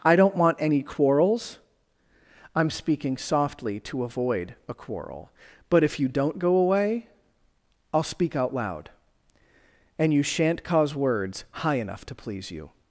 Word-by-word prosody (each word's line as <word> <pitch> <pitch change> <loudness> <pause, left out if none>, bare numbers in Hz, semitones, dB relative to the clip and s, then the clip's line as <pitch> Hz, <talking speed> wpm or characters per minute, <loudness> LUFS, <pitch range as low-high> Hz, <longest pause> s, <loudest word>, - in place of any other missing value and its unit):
I 165 +1 +8
don't 195 +2 +6
want 170 -2 +4
any 150 -2 +2
quarrels; 150 - +2 1.0
I'm 160 -1 +2
speaking 145 -4 -2
softly 140 -8 -2
to 130 -3 -5
avoid 120 -6 -3
a - - -7
quarrel; - - -11 0.4
but 170 -2 +6
if 150 0 0
you 135 - +2
don't 140 +6 -1
go 180 0 +3
away, 200 +5 +2 0.9
I'll 155 +1 +3
speak 165 +1 -3
out 130 -2 -1
loud, 100 - -5 1.1
and 155 0 +3
you 145 -1 +4
shan't 165 +3 +1
cause 155 -3 +2
words 115 -9 -2
high 155 -3 -1
enough 110 -4 -6
to 135 - -12
please 100 -4 -10
you. 80 -4 -13
145 Hz, 150 wpm, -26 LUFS, 125-165 Hz, 1.1 s, I